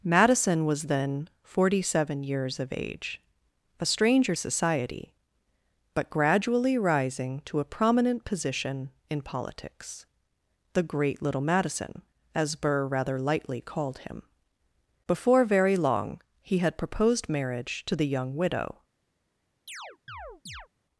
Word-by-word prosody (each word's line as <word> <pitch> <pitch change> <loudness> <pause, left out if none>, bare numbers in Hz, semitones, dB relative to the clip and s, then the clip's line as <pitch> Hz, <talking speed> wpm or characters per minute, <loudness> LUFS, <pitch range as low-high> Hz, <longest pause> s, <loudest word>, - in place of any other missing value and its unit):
Madison 185 -2 +6
was 150 0 0
then 140 +1 -2
forty 190 +1 +2
seven 155 -5 0
years 135 -1 -4
of 130 -1 -5
age, - - -7 0.6
a 170 - -4
stranger 230 +3 +4
society, 150 -2 -1 0.8
but - - -2
gradually 235 - +3
rising 135 - 0
to 150 - -2
a 145 - -4
prominent 240 +6 +2
position 135 -6 -4 0.2
in 150 -1 -3
politics 135 - -10 0.7
"the 185 - +2
great 145 -4 -2
little 140 -2 -2
Madison," 175 +2 -1 0.3
as 160 -1 0
Burr 140 -2 0
rather 135 0 -2
lightly 135 -3 -2
called 140 -3 -6
him. - - -13 0.8
Before 250 +9 +5
very 195 -3 +4
long 135 - -1 0.2
he 190 -3 -1
had 165 -3 0
proposed 225 +8 +1
marriage 130 -5 -4
to - - -2
the 155 -5 0
young 130 0 -3
widow. 180 +2 -2
155 Hz, 115 wpm, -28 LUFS, 135-190 Hz, 0.8 s, Madison